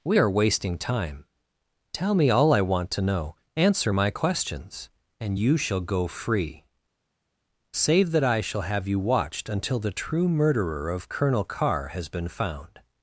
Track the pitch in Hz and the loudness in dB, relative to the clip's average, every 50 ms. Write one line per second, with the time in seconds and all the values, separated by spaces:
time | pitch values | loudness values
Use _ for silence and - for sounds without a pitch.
0 | _ 156 214 208 120 104 95 104 104 110 - - - 98 87 - - - 127 117 | _ 2 4 4 4 4 4 4 4 4 2 0 -2 -4 -4 -4 -4 -4 -2 -2
1 | 90 78 71 71 - _ _ _ _ _ _ _ _ _ _ _ _ _ - - | -2 -4 -8 -12 -16 _ _ _ _ _ _ _ _ _ _ _ _ _ -8 -4
2 | 170 202 214 185 151 127 107 117 143 160 135 104 95 90 95 90 90 - - - | -2 0 2 4 4 4 6 6 6 6 6 4 4 2 2 0 0 -2 -2 -2
3 | 95 95 98 87 78 76 - _ _ _ _ 156 165 202 196 - - 107 98 98 | 0 0 0 0 -2 -6 -10 _ _ _ _ 2 2 2 2 2 0 0 2 2
4 | 98 104 - - - 175 180 - - - - 69 73 98 - - - _ _ _ | 2 0 0 0 -2 -2 0 -2 -4 -6 -6 -8 -10 -12 -16 -18 -18 _ _ _
5 | _ _ _ _ 117 104 98 95 107 123 151 156 - - 104 92 90 85 98 90 | _ _ _ _ -4 -2 0 2 2 2 2 2 0 -2 -2 -2 -2 -2 0 0
6 | 90 85 - - - - 113 104 85 73 - - _ _ _ _ _ _ _ _ | -2 -2 -6 -6 -2 0 0 0 0 -4 -8 -16 _ _ _ _ _ _ _ _
7 | _ _ _ _ _ _ _ _ _ _ _ _ _ _ - - - - 160 185 | _ _ _ _ _ _ _ _ _ _ _ _ _ _ -4 -2 2 2 4 4
8 | 196 165 160 156 139 127 117 113 107 - - 104 87 90 104 101 95 98 98 98 | 2 2 2 2 2 2 2 0 0 -2 -4 -4 -2 -2 -2 -2 -2 0 -2 0
9 | 95 107 127 113 80 73 - - - - 107 98 - - 135 117 104 104 - - | 0 0 0 0 0 -4 -8 -10 -6 -4 -4 -4 -2 -2 -4 -2 -2 -4 -4 -6
10 | - - 156 165 180 180 165 151 151 156 139 120 95 82 78 73 73 82 90 90 | -6 -4 -2 0 2 2 2 2 2 2 2 2 0 -2 -2 -4 -4 -4 -4 -6
11 | - _ - - 143 139 131 110 95 - - - 156 135 92 73 - - - 92 | -6 _ -4 -2 0 2 2 0 0 -4 -4 -2 -2 0 0 -2 -4 -6 -6 -8
12 | 85 - - 85 85 85 - - 113 90 80 69 69 - _ - _ _ _ _ | -8 -6 -6 -6 -6 -6 -4 -4 -4 -4 -4 -8 -12 -16 _ -20 _ _ _ _